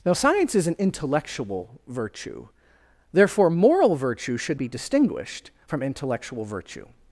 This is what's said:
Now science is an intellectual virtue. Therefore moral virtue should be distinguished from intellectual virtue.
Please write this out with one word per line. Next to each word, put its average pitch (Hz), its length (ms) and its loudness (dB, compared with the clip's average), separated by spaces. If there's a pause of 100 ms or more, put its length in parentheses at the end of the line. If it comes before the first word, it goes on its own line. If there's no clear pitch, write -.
Now 180 80 2
science 311 420 2
is 175 120 2
an 170 120 -2
intellectual 131 1080 -4
virtue. 113 600 -10 (640)
Therefore 190 360 6
moral 220 460 6
virtue 127 420 -2
should 147 220 -4
be 135 100 -4
distinguished - 840 -2 (160)
from 143 160 -4
intellectual 131 640 -6
virtue. 95 400 -12 (260)